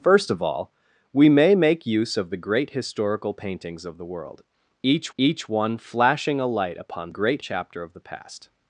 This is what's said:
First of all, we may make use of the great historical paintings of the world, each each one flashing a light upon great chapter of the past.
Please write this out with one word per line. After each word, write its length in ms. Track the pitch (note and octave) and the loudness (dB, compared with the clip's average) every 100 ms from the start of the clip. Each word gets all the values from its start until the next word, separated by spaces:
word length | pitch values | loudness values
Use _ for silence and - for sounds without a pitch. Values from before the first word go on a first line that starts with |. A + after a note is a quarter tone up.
First 300 | F3 G3+ G3+ | 6 4 4
of 100 | F#2 | -2
all, 300 | E2+ C2+ - _ _ _ _ | -2 -4 -8 _ _ _ _
we 160 | C3+ D3+ | 6 8
may 240 | C#3+ E3 | 8 6
make 320 | G3+ D#3 E3 | 6 4 2
use 320 | A#2+ G#2+ A2+ - | 0 0 0 -4
of 140 | F2 | -4
the 60 | F#2 | -8
great 340 | F#2+ A2 C#3+ | -2 -2 -2
historical 640 | C3+ A#2 - G#2 G#2 G#2+ | -6 -6 -4 -2 -2 -6
paintings 520 | G2+ G2+ F#2 F2 E2+ | -8 -8 -8 -10 -10
of 120 | F2 E2 | -12 -12
the 80 | |
world, 360 | F2 F2 D2 - _ _ _ _ | -12 -12 -12 -18 _ _ _ _
each 320 | B2+ D#3 - - | 0 0 -2 -2
each 320 | C#3 D#3+ - | 0 -2 -4
one 300 | G#2+ A2 A2+ | -2 -2 -4
flashing 640 | - A#2 B2 D3 - C#3 | -8 2 2 2 -2 -2
a 60 | B2+ | -2
light 300 | A2 F#2 E2 | -2 -4 -6
upon 360 | - - E2+ | -12 -12 -12
great 340 | F2 G#2+ D3 | -2 -2 -2
chapter 440 | - F#2 F2 F2 | -6 -8 -8 -12
of 100 | E2+ | -14
the 80 | E2 | -16
past. 500 | - - - - - _ | -16 -18 -16 -20 -20 _